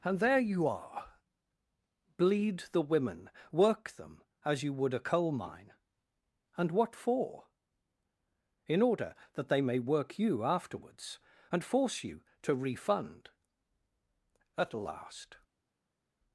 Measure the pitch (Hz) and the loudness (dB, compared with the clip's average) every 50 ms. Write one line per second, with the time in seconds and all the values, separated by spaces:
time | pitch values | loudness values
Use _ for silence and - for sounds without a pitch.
0 | - 180 196 175 208 247 269 269 247 208 196 180 160 135 104 87 - - - - | 0 -2 0 2 4 4 4 4 4 2 2 2 2 2 0 -2 -6 -10 -12 -12
1 | - - - _ _ _ _ _ _ _ _ _ _ _ _ _ _ _ _ _ | -12 -12 -20 _ _ _ _ _ _ _ _ _ _ _ _ _ _ _ _ _
2 | _ _ _ - 180 185 202 208 208 214 185 170 - - - 175 151 143 160 156 | _ _ _ 2 4 4 4 2 0 -2 -2 -4 -10 -2 0 0 2 4 2 2
3 | 131 110 87 82 92 - _ - - - - 156 196 220 208 - _ - - - | 2 0 -4 -8 -16 -20 _ -20 -16 -4 4 6 6 6 6 0 _ -18 -18 -16
4 | - 160 - - _ _ _ _ _ 151 151 131 143 143 139 135 135 131 127 123 | -18 -20 -20 -20 _ _ _ _ _ 0 0 0 0 -4 -2 0 0 0 0 -2
5 | - - 175 175 175 165 147 120 92 76 76 87 98 107 - _ _ _ _ _ | 0 0 2 2 2 0 -2 -2 -4 -6 -10 -16 -20 -20 -20 _ _ _ _ _
6 | _ _ _ _ _ _ _ _ _ _ _ - 175 160 160 208 233 226 - - | _ _ _ _ _ _ _ _ _ _ _ -4 -4 0 2 0 0 0 -2 -6
7 | - 240 247 262 180 - - - - _ _ _ _ _ _ _ _ _ _ _ | -2 -2 0 0 -2 -4 -6 -14 -18 _ _ _ _ _ _ _ _ _ _ _
8 | _ _ _ _ _ _ _ _ _ _ _ _ _ - 151 190 233 254 214 - | _ _ _ _ _ _ _ _ _ _ _ _ _ 0 2 4 4 4 2 0
9 | 113 82 - - - _ _ - 135 - 147 139 139 123 120 127 120 123 151 151 | -4 -8 -8 -16 -20 _ _ -8 -2 0 2 2 2 2 0 0 0 2 0 0
10 | 135 - - - 214 226 156 107 110 135 175 175 - - - 95 - - - - | 0 -4 -4 -2 0 0 0 0 0 0 0 0 -2 -6 -12 -12 -12 -16 -18 -16
11 | - - - - _ _ - - - _ - 180 - - - 262 277 220 - - | -16 -16 -16 -18 _ _ -20 -20 -6 _ -4 -4 -2 0 2 2 2 2 -2 -6
12 | - 98 76 78 _ _ _ _ - - 143 127 131 135 120 - - - 202 190 | -10 -10 -12 -12 _ _ _ _ -2 -2 0 0 0 -4 -4 -4 0 0 0 0
13 | - - - - _ - _ _ _ _ _ _ _ _ _ _ _ _ _ _ | -2 -8 -12 -18 _ -20 _ _ _ _ _ _ _ _ _ _ _ _ _ _
14 | _ _ _ _ _ _ _ _ _ _ _ - 180 - - 110 104 78 78 - | _ _ _ _ _ _ _ _ _ _ _ -4 -4 -2 -2 -8 -6 -6 -8 -10
15 | - - - - - _ - - _ _ _ _ _ _ _ _ _ _ _ _ | -14 -16 -16 -18 -18 _ -20 -20 _ _ _ _ _ _ _ _ _ _ _ _
16 | _ _ _ _ _ _ | _ _ _ _ _ _